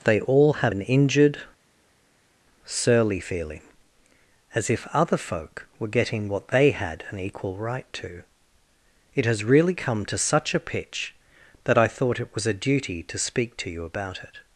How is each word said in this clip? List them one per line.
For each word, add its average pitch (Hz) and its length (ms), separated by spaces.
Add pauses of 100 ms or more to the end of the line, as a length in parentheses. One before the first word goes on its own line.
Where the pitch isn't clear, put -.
They 107 160
all 143 340
have 104 220
an 98 120
injured, 139 560 (1300)
surly 110 560
feeling 80 440 (920)
as 113 160
if - 240
other 156 240
folk - 480 (120)
were 113 100
getting 107 400
what 101 200
they 135 220
had 85 400
an 101 80
equal 95 380
right 117 360
to. 87 300 (920)
It 127 120
has 110 180
really 156 300
come 107 320
to - 100
such - 380
a 165 60
pitch - 540 (500)
that 123 120
I 113 120
thought 123 320
it - 140
was 104 120
a 110 80
duty 101 480
to - 160
speak - 400
to - 120
you 85 140
about 95 380
it. - 160 (160)